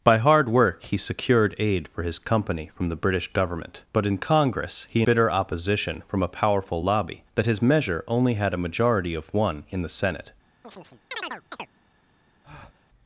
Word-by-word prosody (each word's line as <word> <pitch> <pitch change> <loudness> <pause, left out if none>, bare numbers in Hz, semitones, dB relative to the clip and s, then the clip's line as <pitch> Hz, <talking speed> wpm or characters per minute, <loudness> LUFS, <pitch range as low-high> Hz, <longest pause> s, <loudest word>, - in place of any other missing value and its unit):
By 115 -1 +8
hard 150 +2 +5
work 120 +1 +3
he - - -4
secured 110 -8 +2
aid 100 -7 0
for - - -9
his 85 -1 0
company 90 -5 -2
from 90 - -4
the 85 - -4
British 95 +1 -1
government, 90 -4 -4
but 110 -2 +1
in 100 -1 0
Congress 150 - +1
he 115 - +2
bitter 115 -1 +4
opposition 95 -2 -2
from 100 - -2
a 90 - -3
powerful 95 -5 0
lobby 100 -4 -1
that 115 - +1
his 115 -3 0
measure 140 +4 +2
only 120 +1 +2
had 100 -3 -1
a 90 -1 -3
majority 90 -1 0
of 80 0 -10
one 100 -8 -1
in 95 -2 -5
the 85 - -4
Senate. - - -3
100 Hz, 160 wpm, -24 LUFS, 85-115 Hz, -, By